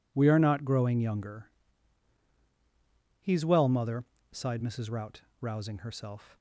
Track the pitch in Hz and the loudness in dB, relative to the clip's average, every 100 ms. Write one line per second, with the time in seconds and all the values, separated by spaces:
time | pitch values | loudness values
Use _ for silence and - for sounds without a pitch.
0 | _ 135 143 156 151 143 135 131 123 120 | _ 4 6 6 4 2 0 2 2 0
1 | 113 104 101 107 - _ _ _ _ _ | 0 -4 -8 -14 -20 _ _ _ _ _
2 | _ _ _ _ _ _ _ _ _ _ | _ _ _ _ _ _ _ _ _ _
3 | _ _ - 180 160 170 135 127 117 117 | _ _ -2 0 4 4 4 2 -2 -6
4 | - _ _ - 131 120 117 123 107 117 | -10 _ _ -8 -6 -4 -6 -6 -8 -8
5 | 110 - _ _ 117 110 104 104 117 - | -10 -16 _ _ -8 -6 -8 -10 -12 -12
6 | 107 104 - _ | -14 -16 -18 _